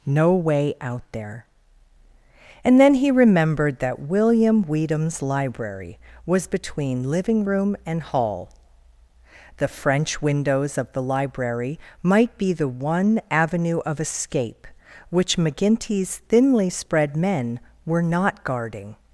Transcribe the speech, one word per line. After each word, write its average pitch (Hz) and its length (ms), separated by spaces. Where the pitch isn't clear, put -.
No 156 280
way 151 480
out 123 300
there. 110 340
And 254 160
then 277 160
he 269 160
remembered 160 680
that 127 200
William 220 640
Weedham's 156 580
library 117 760
was 180 220
between 131 640
living 202 360
room 196 320
and 165 160
hall. 107 480
The 143 100
French - 540
windows 143 560
of 127 140
the 131 100
library 131 800
might 208 360
be 190 160
the 160 140
one 165 640
avenue 165 560
of 151 140
escape - 680
which 180 280
McGinty's 190 920
thinly 233 420
spread 151 460
men 143 440
were 165 160
not 175 420
guarding. 110 520